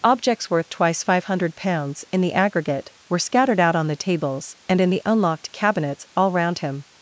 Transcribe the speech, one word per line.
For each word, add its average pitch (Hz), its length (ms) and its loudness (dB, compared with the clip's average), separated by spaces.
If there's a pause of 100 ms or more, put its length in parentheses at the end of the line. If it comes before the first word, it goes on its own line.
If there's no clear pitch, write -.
Objects 240 460 0
worth 165 180 0
twice 170 360 -2
five 180 240 0
hundred 180 300 -2
pounds 151 540 -4
in 185 120 0
the 180 100 0
aggregate 165 640 -2 (160)
were 175 80 0
scattered 247 420 2
out 170 160 4
on 156 120 0
the 151 80 -2
tables 147 600 -4 (120)
and 185 120 4
in 185 100 4
the 185 140 0
unlocked 196 460 0
cabinets 165 560 -2 (100)
all 190 140 2
round 170 300 -2
him. 139 240 -6 (180)